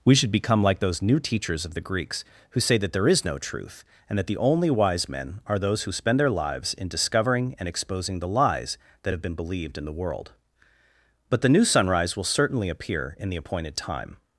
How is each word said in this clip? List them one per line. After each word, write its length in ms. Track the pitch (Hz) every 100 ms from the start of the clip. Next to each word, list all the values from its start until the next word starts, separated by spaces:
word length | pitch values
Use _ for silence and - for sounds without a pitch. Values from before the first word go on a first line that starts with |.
We 120 | -
should 160 | 131 110
become 320 | 104 - 107
like 160 | 101 95
those 220 | 95 85
new 180 | 98 151
teachers 440 | - 110 - 80
of 120 | 82
the 60 | 82
Greeks, 440 | - 92 76 - - - _
who 80 | 127
say 180 | - 117
that 120 | 95
there 160 | 95 117
is 160 | 185
no 140 | 90 71
truth, 460 | - - 50 - - _ _
and 80 | 101
that 80 |
the 120 | 95 104
only 340 | 123 165 175
wise 360 | 113 101 90 -
men 340 | 67 67 95
are 140 | - 104
those 240 | 98 104
who 80 | -
spend 280 | - 113 131
their 100 | 143
lives 440 | 90 73 65 -
in 140 | - 92
discovering 680 | - - 113 113 123 127 135
and 100 | 87
exposing 500 | - - 95 90 90
the 80 | 90
lies 520 | 110 135 69 60 - _ _
that 100 | 101
have 100 | 85
been 140 | 90 82
believed 420 | 85 92 78 73
in 60 |
the 80 | 73
world. 400 | 80 90 - - _ _ _ _ _ _ _ _ _ _
But 140 | 123
the 80 | 127
new 160 | 160 233
sunrise 500 | - 95 90 87 -
will 80 |
certainly 460 | 90 - 143 131 95
appear 460 | 80 - 82 65 -
in 100 | 98
the 60 | 87
appointed 400 | 73 92 80 -
time. 440 | - 71 50 - _